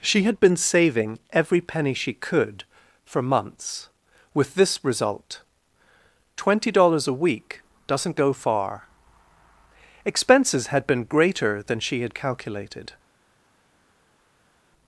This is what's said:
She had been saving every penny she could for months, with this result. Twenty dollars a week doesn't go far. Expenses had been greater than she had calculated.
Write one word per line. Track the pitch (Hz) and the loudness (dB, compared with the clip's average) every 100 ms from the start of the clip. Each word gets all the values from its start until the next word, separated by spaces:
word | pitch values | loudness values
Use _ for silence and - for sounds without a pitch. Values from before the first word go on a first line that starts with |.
She | - 208 | 2 2
had | 202 220 | 2 6
been | 196 175 | 4 4
saving | - 175 170 117 110 113 _ | 2 4 4 2 -2 -6 _
every | 165 160 175 | -2 2 0
penny | 170 160 151 | 0 -2 -2
she | 123 - | -2 -6
could | 107 - 165 107 95 - _ _ _ | -6 -2 0 0 -6 -20 _ _ _
for | _ 156 | _ -4
months, | 127 131 95 - - - - _ _ _ _ | 2 0 0 -12 -12 -12 -16 _ _ _ _
with | 147 131 | -2 -2
this | 185 190 - | 2 2 2
result. | 139 113 107 104 _ - _ _ _ _ _ _ _ _ _ | -2 -2 -2 -4 _ -20 _ _ _ _ _ _ _ _ _
Twenty | - - 208 226 | -4 0 0 2
dollars | 196 175 160 139 | 4 6 4 0
a | |
week | 131 170 110 _ - _ _ | 0 0 -2 _ -20 _ _
doesn't | - 135 175 | -4 -2 -2
go | 160 139 | 0 0
far. | 131 131 107 98 104 - _ _ _ _ _ _ _ _ _ - - | 0 0 0 -2 -8 -16 _ _ _ _ _ _ _ _ _ -20 -8
Expenses | 208 - - 262 254 135 117 | -6 -2 2 2 2 -4 -2
had | 139 - | -4 -2
been | 127 | -4
greater | 113 151 175 190 110 104 | -2 0 0 0 -4 -4
than | - 113 | -6 -6
she | - 131 | -4 -6
had | 120 | -6
calculated. | - 139 120 - 101 101 - - - _ _ _ _ _ _ _ _ _ _ _ _ _ _ _ _ _ _ | -6 -8 -8 -10 -10 -12 -16 -18 -20 _ _ _ _ _ _ _ _ _ _ _ _ _ _ _ _ _ _